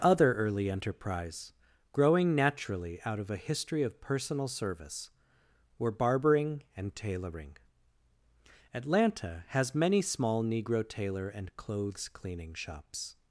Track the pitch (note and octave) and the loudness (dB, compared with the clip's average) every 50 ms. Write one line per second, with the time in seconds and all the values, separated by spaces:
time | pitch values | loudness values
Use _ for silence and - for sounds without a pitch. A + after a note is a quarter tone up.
0 | - F3+ F#3 E3+ D#3+ B2+ - G#2 A2 G#2+ G2+ G2+ G2+ G2 F#2+ F#2+ - G#2+ F#2 _ | 6 4 6 8 6 6 6 4 0 0 2 0 0 0 -2 -2 -4 -4 -6 _
1 | - G#2 F#2 F2 E2+ E2+ - - - - _ _ _ _ _ _ _ _ - C#3 | -4 -4 -4 -4 -4 -8 -10 -12 -14 -16 _ _ _ _ _ _ _ _ 2 4
2 | C#3+ D3+ E3 F3+ F3+ F3 D#3+ C#3+ C#3 C#3+ C#3+ - - - G2+ F2+ F2 E2+ E2+ - | 6 6 6 6 4 4 4 4 4 2 2 0 -6 -4 -4 -4 -4 -8 -10 -6
3 | - A#2 G#2+ G#2 G#2 G2 G#2+ F#2 - - D3+ - - - D#3+ D#3 C#3 A2+ - _ | -6 -4 -4 -4 -4 -4 -6 -6 -4 -4 -4 -4 -4 -4 -2 0 0 -2 -2 _
4 | - - C#3 C3+ - - D#3 C#3 C#3 B2+ B2+ - A2+ G2 F2+ D#2+ D#2+ D2 - - | -4 -4 -4 -4 -2 -4 -4 -4 -4 -4 -4 -4 -4 -4 -4 -6 -10 -12 -12 -12
5 | - - _ _ _ _ _ _ _ _ _ _ _ _ _ _ A#2+ A#2 G2+ - | -14 -14 _ _ _ _ _ _ _ _ _ _ _ _ _ _ -4 -4 0 2
6 | B2+ A#2+ C3 C3 C3+ D3+ D3+ D3 D3 D3+ D3+ C#3+ - _ _ G2 F#2+ G2+ - - | 2 4 4 6 6 6 6 6 4 0 -4 -8 -10 _ _ -6 -6 -6 -6 -6
7 | - G#2+ F#2 F#2 F#2 F2+ D#2+ D#2+ D2+ C#2 C#2+ - _ _ _ _ _ _ _ _ | -6 -4 -4 -4 -4 -6 -8 -10 -14 -14 -18 -20 _ _ _ _ _ _ _ _
8 | _ _ _ _ _ _ _ _ _ - - - _ _ - B2 B2+ C#3+ E3+ G#3 | _ _ _ _ _ _ _ _ _ -20 -20 -20 _ _ -10 -8 -2 2 4 4
9 | A3+ A3 - - - F2 E2 E2 F2 - - C3+ C3 B2+ - D3+ D#3+ F3+ G3+ G3+ | 4 4 2 -2 -8 -8 -8 -10 -12 -2 0 0 0 2 2 2 4 4 4 4
10 | F3+ - - - B2+ A2+ A2 A2+ A2+ A2+ A2+ A2+ G#2 A2+ A#2 A2+ G#2+ - - A#2 | 2 0 0 0 2 2 2 2 2 2 0 -2 0 0 0 0 0 -2 -4 -4
11 | G2+ G2 F#2+ F#2+ F#2+ G2+ - G#2 F#2+ F#2 _ - - - G#2+ G#2 G2+ G2+ F#2+ - | -4 -2 -2 -4 -4 -6 -6 -8 -10 -10 _ -14 -8 -6 -4 -2 -2 -4 -4 -8
12 | - - _ - - F#2+ F2+ E2+ E2 D#2+ E2 - - - D#2+ D2+ - _ - - | -12 -12 _ -12 -10 -8 -8 -8 -10 -10 -10 -10 -10 -10 -12 -14 -14 _ -12 -12
13 | - - - _ _ _ | -12 -12 -14 _ _ _